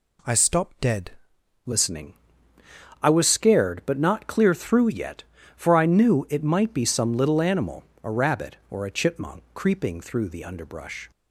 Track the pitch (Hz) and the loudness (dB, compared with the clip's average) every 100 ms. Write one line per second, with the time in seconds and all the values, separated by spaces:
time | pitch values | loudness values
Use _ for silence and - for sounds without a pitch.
0 | _ _ - 117 - 170 190 _ 123 107 | _ _ -2 0 2 0 -2 _ -2 -2
1 | 90 - _ _ _ _ - 113 - 80 | -6 -20 _ _ _ _ -6 -2 -2 -4
2 | 73 - _ _ _ _ _ - - - | -12 -20 _ _ _ _ _ -20 -20 0
3 | 151 160 160 - 220 196 95 87 - 139 | 2 4 2 2 4 4 2 -4 -6 -2
4 | 165 214 - - 214 170 - 233 233 110 | 0 -2 -4 2 2 2 0 2 2 -2
5 | 71 - - _ - _ 170 170 160 180 | -10 -12 -20 _ -20 _ 2 4 6 4
6 | 233 185 135 147 151 175 220 - 117 - | 4 2 0 -2 0 0 0 -2 -2 0
7 | 117 117 139 156 170 190 92 65 _ _ | 0 0 2 2 0 -2 -4 -8 _ _
8 | - 110 143 139 71 - _ 98 101 - | -6 -2 0 -2 -8 -14 _ -8 -6 -2
9 | 170 - - - _ - 190 190 123 85 | -2 -2 -14 -14 _ -4 -2 0 -4 -6
10 | - 120 101 85 - 90 78 82 - - | -6 -4 -4 -8 -10 -12 -12 -12 -12 -14
11 | - _ _ | -16 _ _